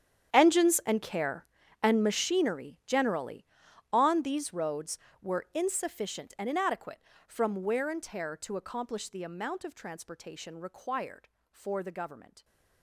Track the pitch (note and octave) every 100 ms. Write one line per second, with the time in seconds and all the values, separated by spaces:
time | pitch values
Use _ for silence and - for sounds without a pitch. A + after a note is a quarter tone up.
0 | _ _ _ A#3+ E4 E4 E4+ E4+ - A3
1 | - F3 C#3+ - _ _ _ _ G#3+ A3+
2 | G#3 G3+ - F#4 C#4 D3+ C3 - - C4
3 | B3+ E3 A#2+ G#2+ _ _ - - _ A3
4 | C#4+ E4+ C4+ D4 C#4+ F3 D#3 D3 D#3 -
5 | - _ F#3+ F#3 - D#4 F#4 - F4 -
6 | G3+ - C3+ - G3+ D#4+ F#4+ A#3+ - -
7 | _ - _ - A3 G3 F#3 A#3+ C#4+ E4
8 | - G#3 D#3+ D#3+ - F#3+ - A#3+ A#3+ A3
9 | - F#3 E3+ F3 A#3 F#4 E4 - F#3+ E3
10 | - E3 E3+ D#3+ - E3 F3+ - - B3+
11 | D#3+ - _ _ _ _ G3+ G3 F#3 E3+
12 | E3+ C3 - - _ _ _ _